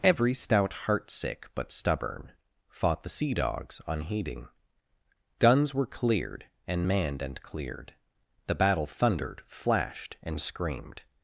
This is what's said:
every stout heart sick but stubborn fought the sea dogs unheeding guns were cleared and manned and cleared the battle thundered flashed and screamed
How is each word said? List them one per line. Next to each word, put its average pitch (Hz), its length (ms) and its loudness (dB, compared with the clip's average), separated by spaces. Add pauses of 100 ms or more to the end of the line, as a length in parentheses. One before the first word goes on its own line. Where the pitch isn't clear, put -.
every 127 300 4
stout 101 400 4
heart - 380 -2
sick - 420 -2
but - 180 -4
stubborn 62 600 -2 (380)
fought - 340 0
the 87 60 -6
sea 147 240 0
dogs - 540 -2
unheeding 78 600 -4 (960)
guns 135 320 6
were 131 140 -2
cleared 78 580 -2 (220)
and 90 200 0
manned 80 360 0
and 67 200 -8
cleared - 520 -10 (520)
the 87 80 -2
battle 87 320 2
thundered 98 600 -2
flashed - 760 -4
and 78 180 -6
screamed - 600 -6 (220)